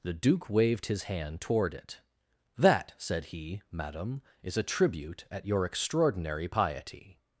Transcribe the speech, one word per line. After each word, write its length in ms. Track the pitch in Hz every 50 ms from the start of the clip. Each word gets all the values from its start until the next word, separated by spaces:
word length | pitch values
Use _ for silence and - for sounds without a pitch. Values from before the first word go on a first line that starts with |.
| -
The 100 | 90 85
Duke 360 | 80 - 127 180 175 - -
waved 380 | 104 110 113 113 117 107 -
his 160 | - 107 95 -
hand 380 | - 98 85 76 76 80 87
toward 320 | - - 117 110 101 85 -
it. 280 | 67 - - - - _ _ _ _ _ _ _ _ _ _ _
'That,' 360 | - 135 190 139 95 - - -
said 280 | _ - - 90 85 78
he, 360 | - - 82 78 80 92 101 _ _
'Madam, 500 | - 85 76 73 71 78 92 117 131 139 _ _ _ _ -
is 140 | 92 -
a 60 | 110 -
tribute 640 | - - - 190 147 90 78 73 78 82 - - _
at 140 | - - -
your 200 | 98 104 98 90
extraordinary 800 | 87 - - - - - 160 165 147 101 92 82 78 76 76 82
piety. 760 | 87 - 110 98 80 71 67 - - - - - 95 92 _ _ _ _ _